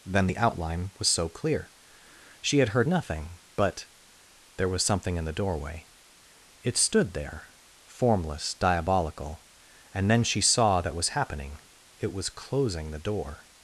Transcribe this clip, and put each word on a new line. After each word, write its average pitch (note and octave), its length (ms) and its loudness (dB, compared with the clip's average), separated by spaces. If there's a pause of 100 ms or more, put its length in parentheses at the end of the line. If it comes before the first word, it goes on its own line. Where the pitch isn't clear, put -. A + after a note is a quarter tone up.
Then F#2+ 220 2
the F2+ 120 2
outline F2+ 600 0
was G#2+ 100 0
so E2 200 0
clear. - 420 -4 (680)
She - 180 2
had B2 100 6
heard A#2+ 200 2
nothing F2 440 -2 (260)
but G2 300 0 (720)
there F#2 120 2
was F#2 140 0
something F#2 340 0
in E2 80 -2
the D#2+ 80 -4
doorway. D#2+ 540 -4 (760)
It B2 140 -2
stood C#3 380 2
there, D2 360 -10 (360)
formless, F2 680 0
diabolical, E2 840 0 (520)
and G2 180 2
then A#2 140 4
she - 160 -2
saw G2+ 400 4
that D#2+ 140 -4
was E2+ 140 -2
happening. C#2+ 500 -4 (420)
It G2 120 -4
was F#2+ 160 -6
closing F2+ 600 -4
the D#2 80 -8
door. D#2 480 -6 (160)